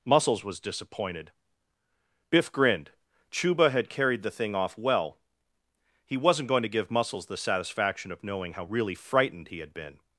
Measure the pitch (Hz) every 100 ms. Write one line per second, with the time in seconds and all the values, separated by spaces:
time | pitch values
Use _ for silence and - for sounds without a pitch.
0 | - 147 147 107 98 87 101 - - -
1 | 95 85 78 _ _ _ _ _ _ _
2 | _ _ _ 165 156 135 131 90 73 _
3 | _ _ _ - 180 175 156 127 113 -
4 | 131 120 101 - 107 98 92 - 120 117
5 | 78 - _ _ _ _ _ _ _ _
6 | _ 131 156 156 127 131 110 110 101 117
7 | 117 101 - 98 - 95 87 - 101 -
8 | 98 87 101 98 90 85 87 113 104 90
9 | - 135 135 87 80 87 76 82 76 69
10 | _